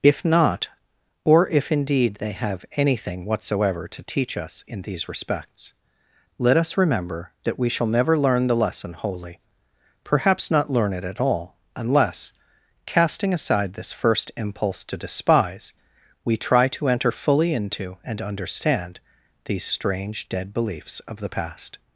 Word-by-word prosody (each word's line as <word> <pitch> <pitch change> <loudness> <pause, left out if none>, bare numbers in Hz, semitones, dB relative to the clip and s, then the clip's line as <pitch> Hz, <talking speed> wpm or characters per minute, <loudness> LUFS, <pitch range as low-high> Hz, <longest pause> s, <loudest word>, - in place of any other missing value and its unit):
If 145 +5 +5
not, 165 -1 +3 0.5
or 165 +4 +6
if 150 0 0
indeed 140 -7 +1
they 105 +1 -6
have 95 -1 -6
anything 120 -11 -1
whatsoever 105 -4 -1
to - - -8
teach - - -2
us - - +1
in - - -9
these 90 -3 -5
respects, - - -3 0.6
let 125 +4 +4
us 165 +2 +2
remember 90 - -1
that - - -3
we 120 -1 +1
shall 120 - 0
never 125 +8 +2
learn 125 -3 +2
the 120 - +2
lesson 105 -6 0
wholly, 90 -1 -8 0.6
perhaps 185 +6 +3
not 145 -3 +1
learn 115 -6 +1
it 90 0 -6
at 95 +6 -6
all, 95 -10 -1 0.2
unless, 120 -5 +1 0.5
casting 170 +4 +3
aside 100 - +2
this 110 - +2
first 115 -1 +2
impulse 105 -2 -3
to - - -6
despise, - - +3 0.5
we 115 - +1
try 125 +2 +4
to 145 +1 -3
enter 125 -1 +2
fully 160 +6 +1
into 100 -5 -5
and 110 -1 -6
understand 90 -3 0 0.5
these - - +2
strange 100 +3 -1
dead 95 +1 -5
beliefs 105 -8 -2
of - - -12
the - - -7
past. - - -5
115 Hz, 150 wpm, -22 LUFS, 95-140 Hz, 0.6 s, or